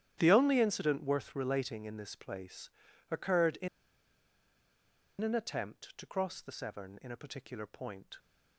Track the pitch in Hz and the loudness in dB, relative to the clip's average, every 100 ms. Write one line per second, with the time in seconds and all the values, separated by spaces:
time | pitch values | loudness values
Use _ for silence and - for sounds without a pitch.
0 | _ - 165 208 277 262 220 - 151 143 | _ 4 8 8 8 4 4 2 0 2
1 | 139 143 - 139 127 139 127 110 107 107 | 2 0 0 -4 0 0 0 -6 -6 -8
2 | 104 - - 98 92 - - _ - - | -10 -12 -8 -8 -8 -14 -16 _ -20 -20
3 | _ 160 - 180 165 156 185 _ _ _ | _ -6 2 4 4 2 -10 _ _ _
4 | _ _ _ _ _ _ _ _ _ _ | _ _ _ _ _ _ _ _ _ _
5 | _ - 220 226 - 131 104 - - - | _ -4 -2 -2 -2 -4 -4 -8 -18 -16
6 | - 190 185 - - - 117 101 95 98 | -6 -2 -2 -6 -12 -8 -8 -8 -10 -12
7 | 120 120 - 135 - 117 107 - 123 98 | -12 -12 -10 -12 -10 -10 -10 -8 -10 -10
8 | - - _ _ _ | -14 -20 _ _ _